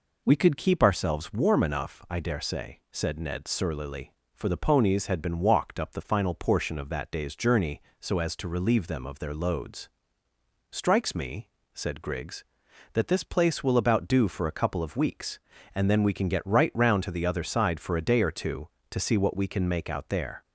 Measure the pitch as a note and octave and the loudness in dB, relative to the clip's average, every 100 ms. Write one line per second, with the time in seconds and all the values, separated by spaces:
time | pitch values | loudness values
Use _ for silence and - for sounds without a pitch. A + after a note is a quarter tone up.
0 | _ _ - A#3+ F3 C#3+ - F3+ G#2+ F2+ | _ _ 2 6 6 4 2 6 6 4
1 | F2 D2+ - G2+ F3+ F#3+ E2 C#2+ - - | -2 -2 -4 0 2 4 2 0 -6 -12
2 | - F2 E2 D2 - D#2 G#1+ - _ - | -8 -6 -4 -4 -4 -6 -8 -16 _ -6
3 | E2+ D2+ D2+ - - - F#2 D2 D2 C#2 | -4 -4 -6 -6 -8 -4 -2 -2 -6 -8
4 | C2+ _ _ _ G#2 F2 - C#3+ G#2 G2 | -10 _ _ _ -2 0 4 4 4 2
5 | - F2+ E2+ E2+ F#2+ G2+ - - D#2 - | 0 -4 -2 0 2 2 0 -8 -8 -8
6 | - G#2 F#2+ E2 - F#2+ - D#2 C#2+ D2+ | -2 0 0 -2 0 0 0 -6 -6 -8
7 | - D#2+ D2 - A#2 A#2+ D#2+ C#2+ _ _ | -6 -6 -8 -2 2 2 0 -6 _ _
8 | - F#2 E2 - F2 F2 F#2+ A#2+ E2+ D2 | -4 -2 -2 -4 -4 -2 2 0 0 -6
9 | B1+ C#2 D2+ D2+ F2+ D2+ A1+ - - _ | -6 -8 -8 -2 -2 -2 -6 -14 -18 _
10 | _ _ _ _ _ _ _ - - G#3+ | _ _ _ _ _ _ _ -4 2 2
11 | - E2+ C2 F2 - _ _ - D#2+ C#2 | 0 -6 -6 -8 -12 _ _ -8 -6 -6
12 | - C2+ D2 - _ _ _ - - - | -6 -6 -8 -14 _ _ _ -20 -6 -4
13 | G#3+ F#3 - - E3+ - C3+ B2 A2+ A2+ | 0 -2 0 0 2 0 2 2 4 0
14 | - C3 G#2 - D#2+ - A#2 F2 D#2+ A#2+ | 2 2 2 0 -4 -2 -2 -2 -4 -2
15 | D#3 - - - _ - - G2 G2 G#2+ | -2 -2 -14 -14 _ -20 -10 -2 2 4
16 | G#2 F#2+ F#2 F2 F#2+ A2+ D3+ - A#2+ G2+ | 2 2 -2 -2 2 2 2 2 2 2
17 | F#2 E2+ F2 F2 D#2+ A#2+ G2+ E2 - E2 | 0 -2 -2 -2 -2 0 0 -2 -2 -2
18 | D#2+ A#2+ F2+ - D#2+ C#2 D2+ _ _ F#2+ | 2 2 2 -2 -6 -6 -10 _ _ -6
19 | - G#2+ F#2+ F#2+ G2 G2 F2+ F2 - D#2 | 0 2 2 0 -2 0 0 0 -2 -8
20 | - F#2+ C2 - _ | -2 -4 -4 -10 _